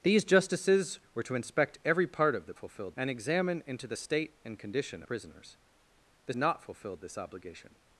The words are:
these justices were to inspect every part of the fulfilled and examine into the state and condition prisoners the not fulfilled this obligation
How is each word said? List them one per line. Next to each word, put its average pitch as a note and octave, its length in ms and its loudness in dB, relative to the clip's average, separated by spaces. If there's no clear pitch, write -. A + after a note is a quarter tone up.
these G3+ 200 6
justices F#3+ 760 4
were A#2 100 -4
to B2+ 120 -4
inspect C3+ 500 0
every E3 220 2
part D3+ 280 2
of F#2+ 120 -6
the F2+ 80 -12
fulfilled F#2+ 400 -10
and C3 120 -2
examine D#3+ 560 -2
into B2+ 220 -8
the A2 100 -6
state - 480 -4
and A2 140 -10
condition G#2 480 -6
prisoners - 520 -10
the - 100 -6
not C#3+ 260 0
fulfilled F#2 400 -12
this F2+ 160 -12
obligation F2+ 580 -12